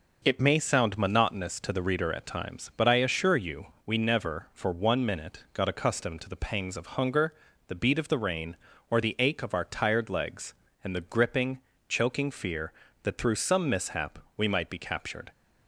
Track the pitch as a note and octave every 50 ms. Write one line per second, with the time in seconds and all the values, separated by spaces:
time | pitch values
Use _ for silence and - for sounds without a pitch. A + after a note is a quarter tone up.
0 | _ _ _ _ - C#3 B2+ - C3 C#3+ D3+ D#3+ - - - C3 A#2+ G#2+ G2+ G#2+
1 | G#2 F#2+ G#2 A2+ A2+ F#2+ - G2+ F2+ E2 - - - - F#2 F#2+ F2+ F#2+ F#2 F2
2 | F2 E2 D#2+ D#2+ - - - F2 - - E2+ - - - _ - A2+ A#2+ A#2+ B2
3 | B2+ B2+ - - - F#3+ F3+ C3 F#2 E2 C#2+ D2 - - _ _ _ - A2 A2+
4 | A2 A2+ A#2 A2 F2 E2+ D2+ D#2+ - - _ - - F#2+ F2 E2 G2 A2 A#2+ C3
5 | B2+ A2 G2 D#2 D#2 E2 - - - _ _ - G2 F#2 F#2 - - B2+ - -
6 | - F#2 E2 G2+ - F2+ - - - - A2+ G2+ F#2 F#2 F#2 E2+ D#2 - - -
7 | C3 B2+ B2+ D3+ D#3 D#3+ - _ - _ _ _ _ - F#2 F2 - B2 C#3 D#3+
8 | D3 - D#3+ B2 A2 F#2+ E2+ D#2+ D#2+ E2 D#2+ _ - - - - _ _ A#2 A#2
9 | G#2+ A2 - - B2 C#3 D3+ - - - - F2+ E2 - - - A2+ G#2+ A2 A#2
10 | A2+ G#2+ F#2 E2 D2+ - F#2 - - - - _ _ _ _ _ - F#2+ F#2 F#2
11 | E2+ _ - A2+ A#2 A2+ - C3 B2+ C3 C3 C3 _ _ _ _ _ _ - -
12 | A#2 B2+ - - C#3 C#3+ - - - F#2 E2 D#2 D#2 - _ - - - _ _
13 | - G#2 - - - A#2+ A2 - - - F#3 F#3 F3 D#3+ F#3+ F#2 - - - E2
14 | D2+ D2+ - - - _ _ - G#2+ G#2 G2+ F2+ E2 - F#2 F2 - - F2+ D#2
15 | - - - - - - _ _ _ _ _ _ _